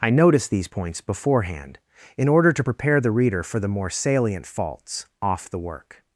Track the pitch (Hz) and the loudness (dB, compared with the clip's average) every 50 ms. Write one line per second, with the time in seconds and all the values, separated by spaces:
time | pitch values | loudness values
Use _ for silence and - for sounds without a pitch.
0 | - 113 123 151 165 175 156 131 - - 107 98 90 - - 104 90 85 82 - | 2 4 4 6 6 6 6 4 2 0 -2 -4 -4 -4 -6 -6 -6 -6 -8 -8
1 | _ - 98 - - 143 139 123 98 90 85 73 71 67 - - _ _ _ - | _ -6 -6 -4 0 0 0 0 0 -2 -8 -10 -12 -16 -20 -20 _ _ _ -20
2 | - - _ - 131 143 151 165 165 170 151 - 131 131 120 - - 147 147 143 | -20 -16 _ -2 2 4 4 6 6 4 2 2 -2 -2 -4 -2 0 2 2 2
3 | 123 117 107 117 127 120 98 90 82 - - 113 101 101 101 101 95 90 - - | 2 2 2 4 2 2 2 -2 -6 -4 -4 -4 -2 -2 -2 -4 -4 -6 -6 -4
4 | - 143 135 135 120 110 98 87 - - - - 92 78 64 _ _ - - - | -2 0 0 2 0 0 -2 -4 -10 -10 -6 -6 -6 -6 -6 _ _ -14 -12 -12
5 | - _ _ _ - 98 92 87 - - - 90 87 87 80 67 _ _ - _ | -14 _ _ _ -2 -2 -2 -2 -4 -10 -10 -8 -8 -8 -10 -12 _ _ -20 _
6 | _ _ _ | _ _ _